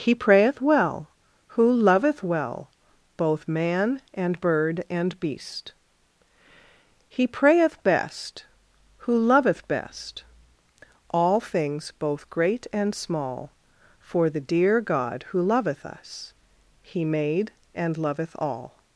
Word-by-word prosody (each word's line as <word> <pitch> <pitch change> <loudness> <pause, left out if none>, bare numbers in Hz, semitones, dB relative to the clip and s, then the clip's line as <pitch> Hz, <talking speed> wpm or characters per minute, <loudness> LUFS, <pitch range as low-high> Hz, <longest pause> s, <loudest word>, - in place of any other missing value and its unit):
He 235 0 +4
prayeth 225 +2 +5
well, 300 +2 +2 0.4
who 230 0 +4
loveth 230 +4 +4
well 170 -5 -4 0.5
Both 155 -2 -1
man 175 +11 -1
and 180 -2 -3
bird 165 0 0
and 175 +1 -3
beast. - - -8 1.4
He 255 -1 0
prayeth 315 +6 +4
best, - - -1 0.5
who 240 -1 +1
loveth 230 - +4
best - - -7 0.9
All 175 +6 +2
things 155 -7 -4
both 150 -1 -4
great 180 +9 -1
and 205 0 -1
small; 145 -10 -6 0.5
For 165 -2 0
the 155 0 -5
dear 180 - +2
God 125 - -3
who 185 - -1
loveth 225 +8 0
us - - -14 0.4
He 175 -4 -6
made 155 +6 -1 0.2
and 165 -1 -3
loveth 160 +1 -4
all. 150 -4 -7
180 Hz, 115 wpm, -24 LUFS, 160-230 Hz, 1.4 s, prayeth